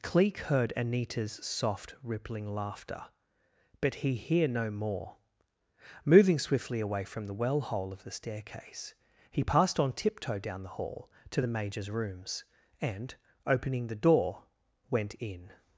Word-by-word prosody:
Cleek 190 +2 +4
heard 130 -6 +2
Anita's 120 -2 -2
soft - - -2
rippling 110 -2 -6
laughter; 105 0 -7 0.7
but - - +2
he 135 -2 0
hear 160 +8 +3
no 115 -4 -1
more. 105 -2 -5 0.9
Moving 180 0 +10
swiftly 130 -3 0
away 100 -2 -2
from 110 +2 -8
the 100 0 -7
well 125 +7 +1
hole 95 -6 -4
of 95 +1 -15
the - - -12
staircase 105 -2 -9 0.3
he - - 0
passed 180 -1 +4
on 140 -4 +3
tiptoe 130 - -2
down 95 0 -7
the 95 0 -13
hall - - -7 0.2
to - - +1
the 130 - +3
Major's 105 -3 -4
rooms, 100 -4 -4 0.4
and, 115 +7 -4 0.3
opening 130 -2 +1
the 115 - -6
door, 160 +10 +4 0.4
went 105 -4 0
in. 95 -5 -9
115 Hz, 145 wpm, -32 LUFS, 105-130 Hz, 0.9 s, Moving